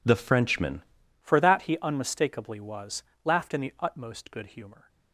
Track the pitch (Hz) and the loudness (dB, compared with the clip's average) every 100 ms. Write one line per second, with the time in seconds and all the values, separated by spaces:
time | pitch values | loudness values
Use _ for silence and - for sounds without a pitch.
0 | 117 113 - 127 117 - 76 73 _ _ | 4 2 4 2 4 0 -2 -4 _ _
1 | _ _ - 151 175 190 - 165 156 143 | _ _ 2 4 6 4 2 -4 -2 -4
2 | 127 - 147 - 110 107 104 104 101 - | -4 -2 -2 -2 -10 -12 -10 -12 -10 -12
3 | _ _ 156 170 - 143 135 - 170 - | _ _ 0 0 0 -6 -6 -6 -6 -6
4 | 117 110 - 117 107 - 101 107 _ _ | -14 -14 -12 -12 -12 -16 -18 -20 _ _
5 | _ | _